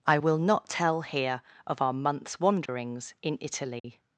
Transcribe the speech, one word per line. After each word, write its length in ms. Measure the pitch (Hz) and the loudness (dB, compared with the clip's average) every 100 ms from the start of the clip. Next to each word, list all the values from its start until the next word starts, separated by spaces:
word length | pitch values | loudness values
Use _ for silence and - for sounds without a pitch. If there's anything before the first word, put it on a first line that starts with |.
I 120 | - | 4
will 240 | 151 156 156 | 4 4 2
not 300 | 175 214 - | 4 2 0
tell 320 | - 170 160 | 0 2 2
here 400 | 156 143 131 127 - - - | -2 -2 -2 -4 -8 -16 -8
of 140 | 147 | 0
our 120 | 131 | 0
month's 460 | 131 143 143 - - | 2 0 -2 -8 0
wanderings 760 | 180 202 151 123 120 120 - - | 2 2 0 -6 -6 -8 -12 -8
in 160 | 160 151 | -6 -4
Italy. 580 | 147 - 135 120 120 - _ | -6 -6 -6 -8 -12 -18 _